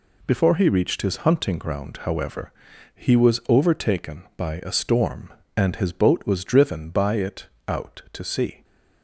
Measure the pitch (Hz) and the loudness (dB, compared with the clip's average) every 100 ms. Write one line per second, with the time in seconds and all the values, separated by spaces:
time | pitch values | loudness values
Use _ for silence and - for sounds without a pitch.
0 | _ _ - 127 165 170 190 92 87 - | _ _ -2 2 2 4 2 2 0 -4
1 | 98 - 160 170 - 85 - 71 69 - | -4 0 0 0 -2 -4 -4 -6 -8 -8
2 | - 82 73 - - _ - - - _ | -4 -4 -4 -8 -14 _ -20 -20 -20 _
3 | - 120 120 113 - 120 170 160 - 92 | 2 6 6 2 2 2 4 0 0 -2
4 | - 76 - - 85 80 90 - - 120 | -4 -14 -18 -6 -6 -4 -6 -6 0 2
5 | 92 62 - - _ - 95 - 92 - | 2 -4 -14 -20 _ 0 0 0 -4 2
6 | 107 170 - 92 - 127 143 80 80 90 | 4 4 0 -4 2 4 4 -2 -4 -2
7 | 101 110 95 - - _ - 87 - - | 0 -2 -4 -8 -20 _ -6 -6 -8 -18
8 | - - 90 - 127 - _ _ _ _ | -18 -12 -8 -4 -4 -6 _ _ _ _